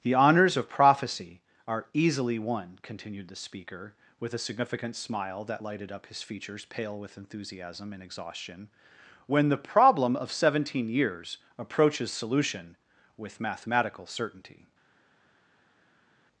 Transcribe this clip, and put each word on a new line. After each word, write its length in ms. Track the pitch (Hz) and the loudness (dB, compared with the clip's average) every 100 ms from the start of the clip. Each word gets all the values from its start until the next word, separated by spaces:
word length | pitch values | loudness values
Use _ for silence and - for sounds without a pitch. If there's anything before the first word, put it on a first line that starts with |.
The 120 | 123 | 2
honors 420 | 127 139 170 185 - | 8 8 10 6 4
of 100 | - | -4
prophecy 720 | - 139 131 123 - 90 87 _ _ - | 6 6 6 -2 -8 -12 -18 _ _ -6
are 180 | 113 - | -6 -2
easily 460 | 147 165 139 120 117 | 2 2 2 -2 -2
won," 400 | 110 113 87 90 | -2 -4 -6 -16
continued 460 | - 107 110 101 90 | -14 -14 -10 -12 -12
the 80 | |
speaker, 580 | 95 - 98 90 90 107 _ _ _ | -14 -14 -14 -14 -14 -16 _ _ _
with 140 | 117 | -6
a 60 | 117 | -4
significant 560 | - 107 120 120 117 | -6 -4 -4 -4 -6
smile 480 | 117 - 107 95 95 | -8 -6 -6 -4 -8
that 200 | 107 107 | -8 -8
lighted 300 | 107 104 98 | -8 -10 -10
up 140 | 98 | -12
his 180 | - - | -14 -14
features, 400 | - 101 - 104 | -12 -12 -10 -14
pale 340 | - - 107 104 | -12 -8 -8 -8
with 200 | 101 - | -12 -16
enthusiasm 760 | 98 107 98 95 87 87 104 | -14 -12 -12 -12 -12 -12 -14
and 100 | 98 | -14
exhaustion, 680 | 92 - 85 - - 90 104 _ _ - - - - | -14 -12 -12 -12 -14 -14 -18 _ _ -20 -20 -20 0
"when 220 | 143 147 | 2 4
the 80 | 139 | 2
problem 580 | - 208 262 185 123 | 2 6 6 6 2
of 160 | 135 127 | 0 -4
seventeen 580 | - 160 147 143 139 113 | 2 2 4 -2 -4 -2
years 500 | 127 120 87 85 - _ - | 0 0 -2 -14 -18 _ -14
approaches 560 | 117 - 151 147 113 | -4 4 4 4 -6
solution 640 | - 110 135 139 98 85 90 _ _ _ - | -6 0 0 0 -4 -14 -20 _ _ _ -14
with 240 | 101 - | -14 -6
mathematical 680 | 113 92 110 120 110 - 92 | -6 -6 0 2 2 -6 -12
certainty!" 640 | - 113 92 - - _ _ _ _ _ _ _ _ _ _ _ _ _ _ _ _ _ _ | -6 -6 -8 -20 -20 _ _ _ _ _ _ _ _ _ _ _ _ _ _ _ _ _ _